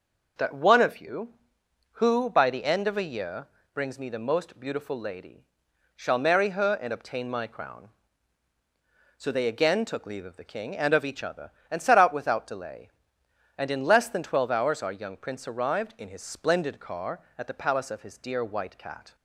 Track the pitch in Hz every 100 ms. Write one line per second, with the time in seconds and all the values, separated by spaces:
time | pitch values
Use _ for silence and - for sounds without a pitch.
0 | _ _ _ - 135 139 170 240 190 -
1 | 80 147 233 _ _ _ _ _ _ -
2 | 233 233 247 160 131 123 117 180 202 208
3 | 175 117 90 92 139 _ _ - 139 127
4 | 131 113 117 165 170 - 127 143 - 131
5 | 107 92 92 - _ _ _ _ _ _
6 | - 123 147 180 202 185 202 208 120 -
7 | - 127 123 123 113 - 67 60 104 _
8 | _ _ _ _ _ _ _ _ _ _
9 | _ _ 143 131 120 110 156 196 226 127
10 | 104 101 90 85 82 110 113 185 147 151
11 | 143 - 98 78 76 _ _ 165 - 220
12 | 180 143 139 113 - 101 85 62 71 _
13 | _ _ _ _ _ - 139 135 135 220
14 | 233 190 156 147 123 117 131 151 95 98
15 | 104 95 - 127 - 117 127 175 214 -
16 | 101 95 - - - 180 143 - - 87
17 | 98 175 _ - 123 - 151 135 127 110
18 | 104 - 123 127 113 104 95 - 85 78
19 | - _